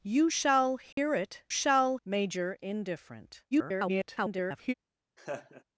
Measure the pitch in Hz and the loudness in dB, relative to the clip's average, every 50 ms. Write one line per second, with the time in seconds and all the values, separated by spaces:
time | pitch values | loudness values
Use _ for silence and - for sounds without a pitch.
0 | _ 196 220 277 320 330 - - - 285 269 269 262 262 262 247 - - - 277 | _ 0 2 2 2 4 2 2 2 4 4 4 4 2 0 -4 -8 -8 -4 -2
1 | 285 302 294 185 190 - - - _ _ - - - 294 269 269 262 262 262 254 | 0 0 0 -2 -2 -6 -10 -20 _ _ -6 -2 2 4 4 4 4 2 0 -4
2 | _ 190 196 202 202 190 170 185 175 180 190 _ - 196 202 214 208 185 175 - | _ -2 0 0 0 -2 -2 -4 -4 -4 -6 _ -8 -6 -6 -6 -4 -6 -8 -8
3 | - - 120 110 - _ - - _ _ 254 302 - - 196 190 196 185 190 190 | -10 -18 -18 -18 -18 _ -20 -20 _ _ 0 0 0 0 -2 0 0 0 0 0
4 | 190 - - - 208 220 185 185 180 185 143 - - - 247 _ _ _ _ _ | -2 -2 -2 -2 -2 -2 0 -2 -2 -4 -4 -6 -4 -6 -6 _ _ _ _ _
5 | _ _ _ _ - - 143 127 - _ 143 127 _ _ _ | _ _ _ _ -10 -10 -10 -10 -10 _ -20 -20 _ _ _